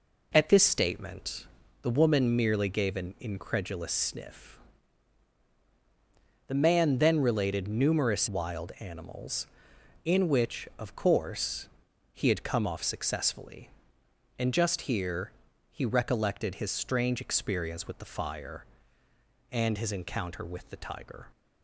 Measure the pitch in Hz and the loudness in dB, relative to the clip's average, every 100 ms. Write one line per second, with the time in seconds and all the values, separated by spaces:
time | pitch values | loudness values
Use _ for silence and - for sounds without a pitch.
0 | _ _ _ 156 - 196 - - 90 87 | _ _ _ 4 8 6 6 2 0 -2
1 | 92 90 - - - - - _ - 120 | -10 -10 -10 -12 -16 -20 -20 _ 0 4
2 | 160 147 123 120 113 107 101 95 98 98 | 6 6 4 4 2 2 0 0 0 -2
3 | 90 - 110 95 - - 92 92 85 - | -8 -8 -8 -8 -2 -2 -2 -6 -4 -4
4 | - - 52 - - - - _ _ _ | -4 -6 -14 -18 -20 -20 -20 _ _ _
5 | _ _ _ _ _ _ _ _ _ _ | _ _ _ _ _ _ _ _ _ _
6 | _ _ _ _ - 139 160 175 160 127 | _ _ _ _ -4 2 4 6 4 4
7 | 151 160 131 107 98 98 95 107 139 160 | 4 4 2 2 2 0 -2 2 4 4
8 | 127 101 - 95 85 85 85 - 98 85 | 2 0 0 -2 -2 -4 -8 -10 -10 -10
9 | 85 90 107 - - - - - - - | -10 -12 -8 -8 -10 -16 -20 -20 -20 -8
10 | 160 185 180 135 117 - - - 107 - | 0 2 4 2 2 -4 -12 -12 -12 0
11 | 180 135 80 110 - - - - _ _ | 4 4 2 -6 -6 -8 -12 -20 _ _
12 | _ - 131 104 - 123 104 82 - - | _ -2 0 2 0 -2 0 -2 -6 -4
13 | - 98 - - 95 - - - _ _ | -6 -2 -4 -4 -14 -16 -18 -20 _ _
14 | _ _ _ - 127 147 170 - - 110 | _ _ _ -4 0 2 0 0 -2 -2
15 | 92 87 98 - _ _ _ - 113 123 | 0 -4 -6 -14 _ _ _ -4 0 0
16 | - 120 104 - 101 90 104 - - 123 | 0 0 0 -2 -6 -4 -6 -6 -2 0
17 | 123 123 - - - 92 82 85 - - | 0 -2 -2 -4 -2 -2 -4 -6 -8 -10
18 | - - 78 76 71 78 - - _ _ | -10 -6 -4 -6 -10 -12 -14 -20 _ _
19 | _ _ _ _ _ 120 113 101 107 98 | _ _ _ _ _ 0 0 0 -2 -4
20 | 87 - 90 - 90 87 - - - - | -4 -6 -6 -6 -8 -8 -10 -12 -10 -10
21 | - - - _ _ _ | -12 -16 -16 _ _ _